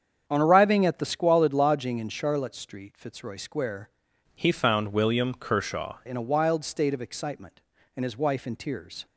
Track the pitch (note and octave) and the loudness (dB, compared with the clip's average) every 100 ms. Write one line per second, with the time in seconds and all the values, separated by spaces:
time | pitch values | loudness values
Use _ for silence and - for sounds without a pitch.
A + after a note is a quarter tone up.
0 | _ _ _ D3 D#3 F#3 G#3 G#3 F#3 - | _ _ _ 2 8 8 8 4 2 0
1 | D3 - F3 E3 D#3 C#3 C#3+ D3 B2+ A#2+ | -8 0 4 4 4 4 2 2 -2 -4
2 | G#2+ - D3 D3 B2 - - G2+ G2 _ | -6 -4 -2 -2 -4 -10 -16 -16 -16 _
3 | A#2+ - A#2 G2 - D3+ B2 G2+ G#2+ _ | -16 -14 -14 -12 -10 -6 -6 -6 -14 _
4 | _ _ _ _ A#2 - A#2+ G#2+ G#2 G#2 | _ _ _ _ 0 2 2 2 0 0
5 | A2 A#2+ B2 B2 - G#2+ - E2 D#2 - | 2 2 -2 -6 -2 -2 0 -8 -8 -12
6 | B2 B2+ A#2 D3 D#3+ E3 - - D3 C3+ | -10 -10 -2 0 0 -2 -4 -2 -2 -2
7 | A#2 - D3 C#3 F#2+ _ _ _ _ - | -8 -10 -10 -10 -16 _ _ _ _ -6
8 | B2+ A2 D3 C3+ C3 A2+ D#3 A2+ D#2+ - | -6 -2 -2 -2 -6 -8 -8 -8 -10 -18
9 | - | -18